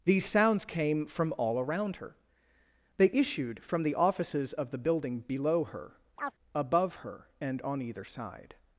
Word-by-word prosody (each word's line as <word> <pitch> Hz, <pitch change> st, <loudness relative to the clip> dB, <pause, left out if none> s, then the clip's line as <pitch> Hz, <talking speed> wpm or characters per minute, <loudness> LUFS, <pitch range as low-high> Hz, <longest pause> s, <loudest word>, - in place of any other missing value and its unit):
These 185 Hz, +1 st, +5 dB
sounds 210 Hz, 0 st, +5 dB
came 150 Hz, -2 st, 0 dB
from 165 Hz, +1 st, -1 dB
all 115 Hz, +1 st, +1 dB
around 175 Hz, +9 st, -2 dB
her; -, -, -14 dB, 0.8 s
they 190 Hz, 0 st, +7 dB
issued 160 Hz, -, 0 dB
from 170 Hz, -2 st, -1 dB
the 150 Hz, -1 st, +1 dB
offices 175 Hz, -7 st, +1 dB
of 145 Hz, -5 st, -5 dB
the 135 Hz, -, -5 dB
building 125 Hz, -5 st, -1 dB
below 150 Hz, +5 st, +1 dB
her, -, -, -13 dB, 0.5 s
above 170 Hz, +5 st, +2 dB
her -, -, -13 dB
and 130 Hz, -2 st, -4 dB
on 140 Hz, 0 st, -3 dB
either 115 Hz, -6 st, -8 dB
side. -, -, -11 dB
150 Hz, 155 wpm, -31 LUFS, 130-180 Hz, 0.8 s, they